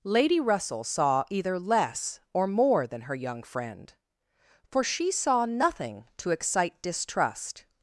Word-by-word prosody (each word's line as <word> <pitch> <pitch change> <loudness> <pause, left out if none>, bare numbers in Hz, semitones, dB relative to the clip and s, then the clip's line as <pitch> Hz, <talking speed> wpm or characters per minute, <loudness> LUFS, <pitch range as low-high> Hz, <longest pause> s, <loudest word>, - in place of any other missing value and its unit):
Lady 250 - +4
Russell 205 - 0
saw 135 +2 +2
either 185 -2 -2
less 220 +5 0
or 185 +1 +2
more 225 - +4
than 120 0 -10
her 140 +4 -6
young 125 -2 -7
friend, 115 -4 -9 0.8
for 265 - +3
she 345 +7 0
saw 265 -11 +3
nothing 235 - -1
to 180 - -3
excite 175 +1 0
distrust. 175 -2 -3
185 Hz, 140 wpm, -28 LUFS, -, 0.8 s, Lady